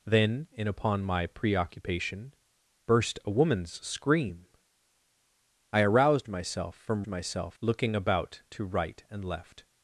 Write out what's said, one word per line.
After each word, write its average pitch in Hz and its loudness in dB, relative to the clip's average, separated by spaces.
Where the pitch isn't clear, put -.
Then 110 2
in 107 -4
upon 101 0
my 90 0
preoccupation 98 -2
burst 117 2
a 104 -2
woman's 104 0
scream! 113 -2
I 107 4
aroused 127 4
myself 90 -6
from 104 -4
myself, 90 -6
looking 110 -2
about 95 -2
to 110 -6
right 90 -4
and 104 -10
left. 87 -10